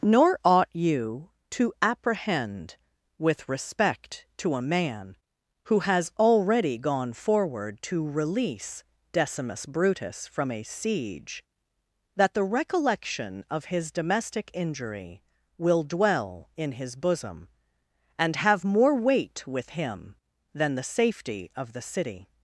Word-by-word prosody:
Nor 275 - +7
ought 180 +1 +7
you 150 -4 -1 0.2
to 245 -2 +1
apprehend 175 - -1 0.4
with 160 -2 +1
respect 135 0 -2
to - - -1
a 125 - -3
man 125 - -2 0.5
who 215 -3 +3
has 180 -2 +2
already 220 - +5
gone 130 -3 -2
forward 120 - -1
to 165 -4 -2
release 155 - -3 0.3
Decimus 135 -2 -2
Brutus 180 +6 -1
from 145 -3 -3
a 110 -3 -6
siege, 165 - -5 0.7
that 195 -1 +5
the 210 - +2
recollection 225 - -1
of 155 -2 -4
his 170 -3 -3
domestic 200 +6 -2
injury 110 - -6 0.4
will 170 -1 +3
dwell 150 - 0
in 155 -4 -4
his 125 0 -9
bosom, 125 - -3 0.7
and 165 0 +1
have 210 -3 +4
more 230 +9 +6
weight 255 +1 +1
with 130 -2 -6
him 105 - -7 0.4
than 150 -2 0
the 130 +1 -5
safety 150 - -1
of 130 -3 -9
the 125 - -9
city. 100 -4 -6
160 Hz, 125 wpm, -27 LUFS, 120-200 Hz, 0.7 s, Nor